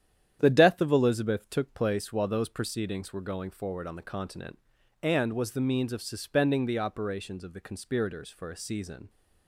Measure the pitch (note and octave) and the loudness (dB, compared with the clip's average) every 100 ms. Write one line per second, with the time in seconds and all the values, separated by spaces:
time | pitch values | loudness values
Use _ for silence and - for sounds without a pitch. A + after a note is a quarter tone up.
0 | _ _ _ _ C#3+ C3+ E3+ - D#3 C#3+ | _ _ _ _ 6 10 8 8 2 6
1 | B2 A2+ A2 G#2+ _ - C3+ - A2 G2+ | 4 2 0 -2 _ -4 -4 0 0 0
2 | - A2 G2+ A2 A2+ - A2+ A#2 G#2 G2 | -2 -2 0 0 -2 -4 -6 -4 -4 -6
3 | F#2+ G2 F#2 F#2+ F#2 - G2+ F2+ E2+ E2 | -8 -10 -6 -6 -6 -6 -6 -6 -8 -10
4 | - G2+ F#2 F#2 F2 - _ _ _ _ | -8 -8 -6 -8 -12 -14 _ _ _ _
5 | D#3 E3 A#2 A2+ A#2 C3 C3 B2+ B2+ A#2 | 0 2 2 -2 -4 -2 0 0 -2 -4
6 | - A2 - C#3+ C#3+ C#3 A#2+ A#2 G#2+ - | -8 -10 0 2 4 2 0 0 -2 -4
7 | G#2 G2 - F#2+ F2+ F#2 - F#2+ - B2+ | -4 -4 -8 -10 -10 -14 -12 -14 -4 0
8 | G#2 E2+ - - E2+ - - G#2+ F2 C#2 | 0 -4 -14 -12 -12 -10 -6 -6 -6 -12
9 | G2+ _ _ _ | -16 _ _ _